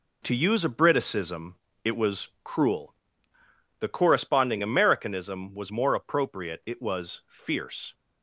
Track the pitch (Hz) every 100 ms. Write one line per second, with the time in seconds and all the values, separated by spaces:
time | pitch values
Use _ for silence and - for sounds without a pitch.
0 | _ _ - 123 175 226 165 117 170 139
1 | - 107 85 85 82 - _ _ 113 113
2 | 107 98 - _ - - 135 85 71 _
3 | _ _ _ _ _ _ _ _ 107 -
4 | 175 135 - 139 127 107 104 135 208 135
5 | 110 95 90 95 95 101 98 110 135 110
6 | - 147 139 95 85 82 - 117 113 92
7 | 85 - _ - - 151 67 - - _
8 | _ _